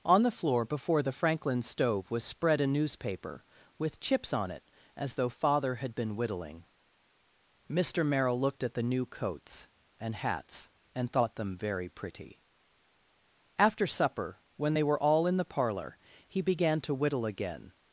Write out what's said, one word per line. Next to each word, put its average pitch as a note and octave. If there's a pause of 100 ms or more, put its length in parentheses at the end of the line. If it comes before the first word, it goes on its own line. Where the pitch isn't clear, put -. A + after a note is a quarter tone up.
On F#3+
the A#3+
floor B2
before D3
the C3+
Franklin D3
stove A#2
was A#2
spread D#3
a C#3+
newspaper, C3+ (340)
with D#3
chips -
on G#2
it, E2+ (320)
as C3+
though B2
Father C#3
had A#2
been A2
whittling. F2 (1040)
Mister E3+
Merrill C3+
looked C3+
at A#2+
the A#2+
new B2+
coats - (320)
and A2+
hats - (260)
and B2
thought A#2+
them G2
very F#2+
pretty. - (1160)
After G#3+
supper, G#2+ (180)
when D3+
they D#3
were D3
all D#3
in F3+
the F3+
parlor, G2+ (300)
he F#3+
began E3
to C#3+
whittle C3+
again. F2+ (200)